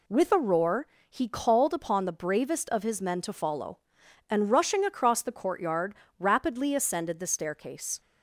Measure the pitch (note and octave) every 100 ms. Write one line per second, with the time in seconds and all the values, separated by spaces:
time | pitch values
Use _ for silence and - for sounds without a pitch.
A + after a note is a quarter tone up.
0 | _ A3+ F4 G4 A3+ E3+ E3 G#3+ D#4 _
1 | _ - B3 - - A3+ D4 E4 - G3
2 | F#3 E3 F3 G3+ C4 E4 - G#3+ A3 G3+
3 | F#3 F3+ F3 - D#3 D3+ G2+ - _ _
4 | - _ _ G#3+ G3+ C4 - G4+ G4+ -
5 | A#3+ A#3 - - F#3+ F3+ E3+ D#3+ F#3+ -
6 | _ _ F#3 A#3 E4 A#3+ C#4+ C#4 - F3
7 | E3 E3 F3+ - D#3 D3+ B2+ - - -
8 | _ _